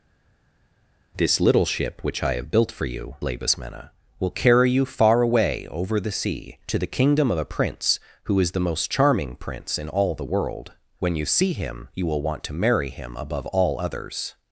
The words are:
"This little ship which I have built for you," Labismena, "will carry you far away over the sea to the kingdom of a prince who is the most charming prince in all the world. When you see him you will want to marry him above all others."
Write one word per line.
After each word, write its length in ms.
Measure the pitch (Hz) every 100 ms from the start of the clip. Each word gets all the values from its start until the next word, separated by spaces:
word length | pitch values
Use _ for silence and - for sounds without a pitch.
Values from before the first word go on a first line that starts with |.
| _ _ _ _ _ _ _ _ _ _ _ -
"This 220 | 82 -
little 240 | 95 117
ship 380 | 87 - 64 -
which 180 | 76 -
I 120 | 69
have 180 | 64 67
built 200 | 107 117
for 120 | -
you," 320 | 65 58 57 64
Labismena, 720 | 69 62 58 - 60 52 - _ _ _
"will 120 | 92
carry 380 | - 123 120 127
you 160 | 127
far 360 | 131 - 110 117
away 440 | 120 117 87 58 50
over 320 | 80 92 107
the 100 | 98
sea 480 | - 107 67 - - -
to 100 | 95
the 140 | 87
kingdom 400 | - 135 147 139
of 60 | 82
a 80 |
prince 560 | 76 - 107 55 - - - _
who 160 | - 98
is 100 | 90
the 160 | 92 90
most 240 | 82 -
charming 460 | - 143 117 67 62
prince 420 | - 60 - -
in 80 | 76
all 260 | 98 98
the 120 | 76
world. 480 | 69 98 71 53 58 _ _ _
When 160 | 90
you 100 | 82
see 280 | 73 - 190
him 340 | 120 71 58 57
you 100 | -
will 160 | 85 76
want 220 | 76 76
to 80 | -
marry 360 | 76 110 104 69
him 260 | 64 62
above 320 | 58 71 73 65
all 320 | 95 90 69
others." 560 | 87 58 52 - - _ _